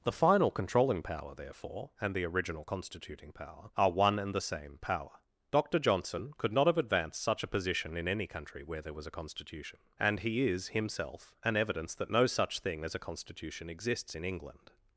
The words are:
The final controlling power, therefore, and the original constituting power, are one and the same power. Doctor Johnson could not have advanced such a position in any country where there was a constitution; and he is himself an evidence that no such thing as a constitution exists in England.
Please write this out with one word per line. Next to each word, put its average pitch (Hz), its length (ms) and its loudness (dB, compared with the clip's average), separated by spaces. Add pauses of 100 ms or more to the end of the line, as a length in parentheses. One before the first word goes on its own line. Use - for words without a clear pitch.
The - 80 0
final 170 380 6
controlling 107 540 2
power, 71 320 -6
therefore, 87 560 -10 (100)
and 101 140 -2
the 92 100 2
original 82 380 -2
constituting - 680 -8
power, 82 460 -14
are 98 140 6
one 101 260 6
and 101 160 -2
the 95 80 0
same 73 400 -8
power. 78 300 -4 (400)
Doctor 151 260 4
Johnson 117 600 2
could 107 160 0
not 135 120 6
have 170 120 6
advanced 101 440 0
such - 220 0
a - 40 -6
position 87 480 -2
in 85 120 0
any 98 180 0
country 73 380 -10
where 78 180 -6
there 78 140 -8
was 76 100 -8
a 78 120 -8
constitution; - 600 -10 (220)
and 104 220 2
he 117 260 2
is 92 220 0
himself 107 760 -4
an 113 120 2
evidence 101 380 0
that - 180 -4
no 120 180 6
such - 340 0
thing 80 240 -2
as 82 100 -4
a - 100 -6
constitution 82 640 -8
exists 101 460 -4
in 82 100 -6
England. 85 460 -8 (260)